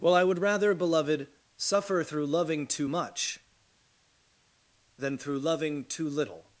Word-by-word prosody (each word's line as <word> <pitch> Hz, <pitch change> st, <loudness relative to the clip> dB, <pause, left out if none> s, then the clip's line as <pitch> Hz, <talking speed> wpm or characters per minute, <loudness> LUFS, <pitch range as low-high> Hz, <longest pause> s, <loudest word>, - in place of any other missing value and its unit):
Well, 175 Hz, +1 st, +6 dB
I 180 Hz, -, +8 dB
would 185 Hz, -1 st, +3 dB
rather, 205 Hz, +1 st, +4 dB
Beloved, 155 Hz, -5 st, +1 dB, 0.3 s
suffer 200 Hz, -3 st, +2 dB
through 150 Hz, -1 st, -3 dB
loving 160 Hz, -2 st, 0 dB
too 145 Hz, 0 st, -1 dB
much, 140 Hz, -, -2 dB, 1.6 s
than 135 Hz, 0 st, -3 dB
through 140 Hz, +1 st, -4 dB
loving 155 Hz, -1 st, -1 dB
too 160 Hz, +4 st, -4 dB
little. 145 Hz, 0 st, -4 dB
160 Hz, 135 wpm, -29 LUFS, 145-180 Hz, 1.6 s, I